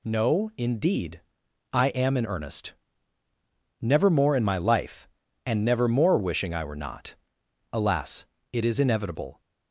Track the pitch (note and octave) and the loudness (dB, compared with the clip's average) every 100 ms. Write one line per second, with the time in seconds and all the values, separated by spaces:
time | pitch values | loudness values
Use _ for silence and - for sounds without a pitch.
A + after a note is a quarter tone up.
0 | A2+ A2 A2+ E3+ A3 - A#2+ A2+ D#3+ F3+ | -2 0 2 2 -2 -4 -2 0 0 0
1 | F2 F2 _ _ _ _ _ - C3 B2+ | -4 -10 _ _ _ _ _ 0 0 0
2 | C3 C3+ G#2+ F2+ D2 - - _ _ _ | 0 0 -2 -4 -6 -8 -8 _ _ _
3 | _ _ _ _ _ _ _ _ A2+ D3 | _ _ _ _ _ _ _ _ 0 4
4 | G3 D3+ C#3+ C#3 G#2 F#2+ F#2 A2+ B1 - | 4 4 4 2 2 2 2 2 0 -14
5 | - _ _ _ - A2 A2 A#2+ A#2+ A#2+ | -20 _ _ _ -4 0 2 2 2 2
6 | F3 D3+ F#2 E2 F2+ E2 D2+ D2 C#2 - | 4 2 0 -2 -4 -4 -6 -6 -8 -10
7 | - - _ _ _ _ _ A#2 G#2 E2+ | -14 -18 _ _ _ _ _ -2 0 0
8 | - - - _ _ A#2+ A#2 A2+ C3+ A2 | -2 -4 -6 _ _ -2 0 2 2 0
9 | G2 E2 C#2 - _ _ _ | -2 -8 -10 -14 _ _ _